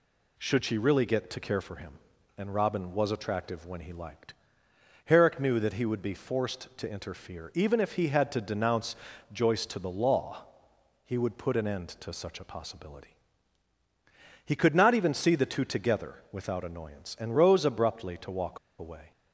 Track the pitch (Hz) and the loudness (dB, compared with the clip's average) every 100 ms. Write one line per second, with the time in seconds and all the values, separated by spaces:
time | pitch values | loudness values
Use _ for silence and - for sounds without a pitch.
0 | _ _ _ _ - 131 - 110 123 139 | _ _ _ _ 0 0 2 0 2 2
1 | 110 107 - - - 98 - 73 87 69 | 2 0 -2 -12 -2 -2 -2 -12 -14 -18
2 | _ _ _ - 101 101 107 104 90 95 | _ _ _ -12 -6 0 0 0 -4 0
3 | 104 107 - 92 - 87 85 90 80 85 | 0 0 -2 -4 -4 -12 -10 -12 -10 -12
4 | 82 76 - - _ _ _ _ _ - | -12 -14 -20 -20 _ _ _ _ _ -20
5 | - 160 170 - 135 117 107 95 117 107 | 4 6 6 4 0 2 0 0 -2 -2
6 | 101 90 - 131 123 - - - 92 98 | -4 -8 -4 -4 -2 -6 -14 -10 -8 -8
7 | - 90 - 87 82 165 208 226 190 - | -10 -12 -12 -12 -8 -2 2 2 0 0
8 | 160 147 143 127 101 104 113 117 - - | 2 2 2 -2 -2 0 2 2 -2 -10
9 | - - _ 107 117 110 - - 92 92 | -16 -20 _ 0 2 2 -4 -8 -6 -2
10 | 123 110 80 - - - _ _ _ _ | 2 2 -2 -14 -18 -20 _ _ _ _
11 | _ 123 120 - - 117 107 98 85 - | _ -2 -2 -2 0 0 0 -4 -6 -12
12 | - 85 85 - - 85 - 78 76 71 | -12 -10 -10 -12 -12 -12 -12 -14 -16 -16
13 | - _ _ _ _ _ _ _ _ _ | -20 _ _ _ _ _ _ _ _ _
14 | _ _ - - - 143 165 156 214 240 | _ _ -20 -20 -4 4 4 8 6 6
15 | 175 139 170 165 131 - 127 107 113 104 | 2 2 2 4 2 0 -2 0 0 0
16 | 76 - - 98 98 92 87 85 78 73 | -2 -14 -12 -8 -4 -4 -6 -10 -12 -14
17 | - - 113 117 180 190 147 113 113 - | -16 -8 0 6 8 8 4 2 0 0
18 | 92 87 - 92 87 - _ - 82 80 | -8 -8 -8 -6 -6 -8 _ -16 -14 -14
19 | 78 _ _ | -18 _ _